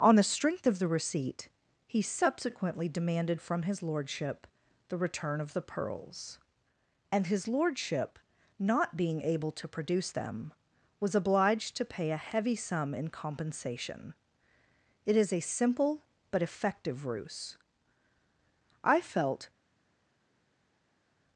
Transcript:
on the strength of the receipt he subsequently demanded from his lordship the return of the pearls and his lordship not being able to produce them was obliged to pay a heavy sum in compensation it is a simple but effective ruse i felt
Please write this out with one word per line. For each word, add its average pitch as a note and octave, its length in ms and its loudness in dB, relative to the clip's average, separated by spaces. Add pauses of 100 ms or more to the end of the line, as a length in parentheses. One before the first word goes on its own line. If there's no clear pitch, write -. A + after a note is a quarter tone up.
on A3 140 10
the G3+ 80 10
strength - 420 0
of G3+ 140 4
the F#3 80 2
receipt D#3 600 -2 (380)
he A3 160 0
subsequently F#3 880 -2
demanded E3+ 500 0
from F3 240 -4
his F#3+ 200 -4
lordship D3+ 640 -4 (420)
the F3+ 80 -4
return E3 420 -2
of D3 140 -6
the F3 80 0
pearls - 760 -8 (720)
and F#3+ 160 2
his G3 200 0
lordship B3 720 0 (400)
not A3 400 2
being E3 240 0
able D#3 320 0
to - 160 -12
produce F3 420 -2
them A2+ 460 -6 (460)
was G3+ 160 0
obliged G3 600 2
to A#3+ 100 -2
pay D#3 260 -2
a D#3 60 0
heavy A3+ 360 -2
sum D3+ 400 -2
in D#3 140 -4
compensation D3+ 1040 -8 (920)
it G#3+ 120 2
is G#3 180 4
a E3+ 60 2
simple C#4 640 0 (280)
but E3+ 140 2
effective D3 640 -4
ruse - 520 -8 (1300)
i D4+ 160 6
felt D3 480 0 (1900)